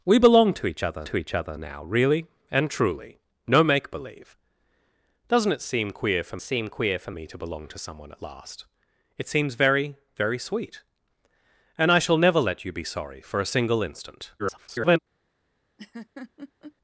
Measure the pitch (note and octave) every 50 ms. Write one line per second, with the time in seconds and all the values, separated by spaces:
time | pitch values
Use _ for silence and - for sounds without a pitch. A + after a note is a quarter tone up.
0 | _ F3+ G#3 B3 A#3+ A#3+ A#3 A3+ A3+ G3+ - - - F#2+ D#2+ - - E2+ D#2 -
1 | D2+ - - G2 D#2+ - - F2 D#2 D#2 D#2 - D#2 D2 C#2+ D2 D#2 D#2+ G2+ A#2+
2 | B2+ C#3 D3+ E3 E3 _ _ _ _ _ - C3+ D#3 D3 - - A#2+ G2 D#2+ C#2
3 | - A#2+ - _ _ _ _ _ _ - B2 D3 D#3+ D#3 C#3 C#3 - - - D3
4 | C3+ A#2+ - - - _ _ _ _ _ _ _ _ _ _ _ _ _ _ _
5 | _ _ _ _ _ _ A#3+ A#3+ G#3+ G#3 D#3 - - - - A#2+ G#2+ G2+ F#2+ -
6 | - G#2+ F#2 F2 E2+ - - F#2 - - C3+ A#2+ A2 G#2 - - A#2+ G2+ F#2 F2
7 | - - F#2+ E2 D#2+ D#2 - F2 F2 E2 E2 D2+ D#2 D2+ - - - - D#2 D#2+
8 | F2 D#2+ D2+ _ - D#2 C#2 C2 - - - - - _ _ _ _ _ _ _
9 | _ _ _ - C3+ - - D3+ D3 C#3+ A#2+ A2+ C#3 C3+ C#3 C#3 C#3 D3 C#3+ _
10 | _ _ _ - G#2 G#2+ B2 A#2+ - - F#3+ A#3+ G3+ - - - _ _ _ _
11 | _ _ _ _ _ _ _ _ _ _ _ _ _ _ _ - D#3+ E3 F3 F3
12 | - - E3 D#3+ E3+ F#3 E3 E3 B2 G2 F2+ - - F#2+ D#2+ F2 D#2 - - -
13 | D2+ C#2+ C2+ C2+ - - - G2+ F#2+ - - C3 A#2+ A2+ A#2 A2+ G2+ D#2 - -
14 | - - - _ - - _ _ G#2 F#2+ - - _ - - B2 A2+ E3 E3+ E3
15 | _ _ _ _ _ _ _ _ _ _ _ _ _ _ _ _ G#3+ _ _ A#3
16 | G#3+ _ _ C#4 C4 _ _ - C#4+ - _ _ - D4+ _ _